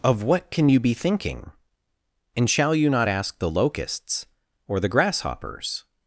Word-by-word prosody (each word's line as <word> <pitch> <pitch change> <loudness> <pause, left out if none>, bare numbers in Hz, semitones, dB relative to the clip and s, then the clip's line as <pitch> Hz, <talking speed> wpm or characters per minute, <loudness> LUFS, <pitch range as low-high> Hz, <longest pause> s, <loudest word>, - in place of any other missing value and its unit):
Of 125 -5 +2
what 180 +6 +1
can 150 -4 +4
you 135 -1 +7
be 120 -1 +1
thinking?" 145 - -3 0.9
"And 120 -1 +2
shall 150 +1 +3
you 155 -1 +3
not 120 -6 +2
ask 100 -1 -2
the 85 - -1
Locusts, 80 - -2 0.4
or - - -2
the - - -1
Grasshoppers?" - - -1
130 Hz, 160 wpm, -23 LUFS, 110-155 Hz, 0.9 s, you